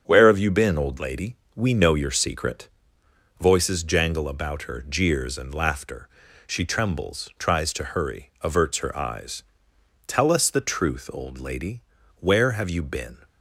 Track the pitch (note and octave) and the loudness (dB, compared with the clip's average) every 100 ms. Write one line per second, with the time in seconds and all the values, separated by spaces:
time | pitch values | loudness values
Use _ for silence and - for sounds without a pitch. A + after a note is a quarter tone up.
0 | - F#2 A2+ G2+ G#2 F#2+ A2 D2+ C#2+ C#2 | 6 8 8 8 2 4 2 2 -2 -4
1 | C2+ C2 G2+ - _ - B2 A#2 E2+ D2+ | -8 -6 -8 -10 _ -2 0 4 4 4
2 | C#2 - - - A#1+ - - _ _ _ | 0 -2 -4 -4 -6 -6 -16 _ _ _
3 | _ _ _ _ F2+ F#2 - F2+ D#2+ E2+ | _ _ _ _ 6 6 4 -2 0 0
4 | E2 D#2+ C#2+ C#2 D#2 D2 - B1 C2+ D#2+ | 2 -2 -4 -6 -6 -6 -10 -12 -8 0
5 | F2+ C#2+ B1+ B1 C2+ D2 D#2+ D2 - A#1+ | 2 2 -2 -8 -8 -2 -2 -2 -10 -16
6 | - _ - - - - F2 - G#2+ D#2+ | -16 _ -20 -20 -10 -6 -2 -2 -2 -2
7 | G1+ - - _ - E2 D#2+ - D2+ F2+ | -6 -10 -14 _ 0 0 0 -6 -6 -4
8 | C#2+ G1+ - _ E2 E2 D#2+ - C2+ C#2+ | -4 -6 -16 _ 0 2 2 0 -6 -6
9 | B1 A1+ - - _ _ _ _ _ _ | -6 -8 -12 -14 _ _ _ _ _ _
10 | - - D3 E3 - C#3 - - E2+ B1+ | -4 2 4 4 2 0 -2 -2 -2 -2
11 | - C2 C2 C2 C2 B1+ F#2 A#2+ _ _ | -10 -10 -10 -10 -8 -6 -8 -10 _ _
12 | _ _ F2 G2+ B2+ A2 F#2+ E2+ C#2+ C2 | _ _ 2 4 4 0 -2 -2 -4 -6
13 | A#1+ - - _ | -8 -16 -20 _